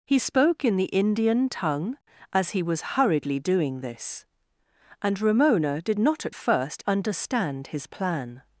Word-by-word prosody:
He 275 -1 +4
spoke 290 +4 +3
in 225 -5 +3
the 190 0 +2
Indian 225 +6 +2
tongue 170 - -3 0.4
as 190 -2 +2
he 190 -3 -1
was 165 -2 -1
hurriedly 150 - +1
doing 145 -5 0
this, 120 -3 -5 0.8
and 200 -1 -1
Ramona 215 - +3
did 210 +4 -1
not 305 +8 +1
at - - -6
first 135 +4 -1
understand 195 - -1
his 150 -2 -4
plan. 135 -10 -5
190 Hz, 145 wpm, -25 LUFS, 150-225 Hz, 0.8 s, He